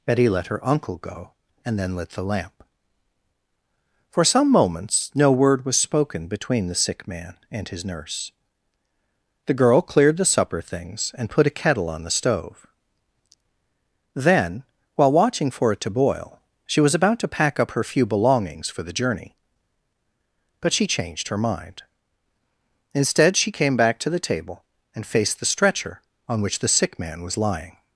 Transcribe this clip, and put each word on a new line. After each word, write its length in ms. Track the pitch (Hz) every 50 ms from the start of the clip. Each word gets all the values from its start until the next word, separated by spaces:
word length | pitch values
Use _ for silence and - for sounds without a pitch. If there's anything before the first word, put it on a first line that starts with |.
| _
Betty 240 | - 123 117 123 117
let 180 | 95 90 -
her 180 | - 104 - -
uncle 320 | 127 143 151 - - 90
go 340 | 82 - 90 - 85 95 - _ _ _ _ _ _ _
and 120 | 123 113
then 180 | 101 95 92 92
lit 160 | 87 85 _
the 120 | - - 92
lamp. 400 | 98 104 95 85 - _ _ - _ _ _ _ _ _ _ _ _ _ _ _ _ _ _ _ _ _ _ _ _ _ _ _ _ _ _ _ _
For 160 | - 180 165
some 260 | - - 254 294 285
moments 600 | 254 185 120 90 82 85 101 - - - - - _
no 160 | 135 147 139
word 340 | 131 127 139 139 139 127 127
was 120 | 135 123
spoken 500 | - - - - 151 147 - - 82 82
between 400 | 87 104 - - - 127 117 95
the 80 | 87 87
sick 320 | - - - 90 - -
man 280 | - 90 85 85 87 - _ _ _
and 200 | - 110 90 -
his 160 | 98 87 87
nurse. 460 | 98 87 80 71 - - - - - _ _ _ _ _ _ _ _ _ _ _ _ _ _ _ _ _ _ _ _ _ _ _
The 80 | - 143
girl 280 | 127 131 120 120 151
cleared 360 | - - - 151 143 147 156
the 80 | 175 190
supper 360 | - - - 92 - - 85
things 520 | - - - 87 87 87 101 107 - - -
and 120 | - 120 104
put 180 | - - 151
a 100 | 147 _
kettle 320 | - - 170 139 107 87 82
on 140 | 80 78 80
the 80 | 85
stove. 560 | - - - 131 110 85 82 85 - - - _ _ _ _ _ _ _ _ _ _ _ _ _ _ _ _ _ _ _ _ _ _ _ _ _ _ _ _ _ _
Then, 500 | 139 127 165 190 156 95 85 87 117 - _ _ _ _ _ _
while 160 | - 147 135
watching 400 | 139 165 202 247 - - 160 135
for 200 | - - 131 113
it 80 | 104 -
to 80 | - 107
boil, 500 | 95 123 135 123 85 78 80 - - _ _ _ _ _ _
she 160 | - - 156
was 120 | 151 143 -
about 260 | 170 180 202 233 -
to 80 | -
pack 320 | 160 - - 156 147 - -
up 120 | 120 -
her 120 | - 120 107
few 220 | - - 143 123
belongings 640 | 101 110 104 104 127 135 120 101 82 73 80 80 -
for 140 | - - 85
the 100 | 85 90
journey. 420 | - 123 127 110 85 - - _ _ _ _ _ _ _ _ _ _ _ _ _ _ _ _ _ _ _ _ _ _ _ _ _ _
But 140 | - 170 -
she 140 | - 220
changed 420 | 180 - - 92 85 80 - - -
her 80 | 107
mind. 460 | 101 113 117 98 82 90 90 92 - - _ _ _ _ _ _ _ _ _ _ _ _ _ _ _ _ _ _ _ _ _ _
Instead 440 | 143 139 - - - 156 180 190
she 140 | - - 214
came 260 | 208 - 160 139 131
back 220 | 117 117 113 113 _
to 100 | - 151
the 100 | 170 175
table 440 | - - 110 80 80 87 90 - _ _ _ _ _ _ _
and 120 | 117 107
faced 340 | - - 117 107 - - -
the 60 | -
stretcher 560 | - - - 202 196 - - - 90 87 - _ _ _ _ _
on 140 | - 117 110
which 180 | 101 95 - -
the 80 | -
sick 320 | 104 - - - - - -
man 240 | 90 80 78 82 87
was 140 | 87 -
lying. 400 | 107 107 107 92 80 80 87 - _ _ _ _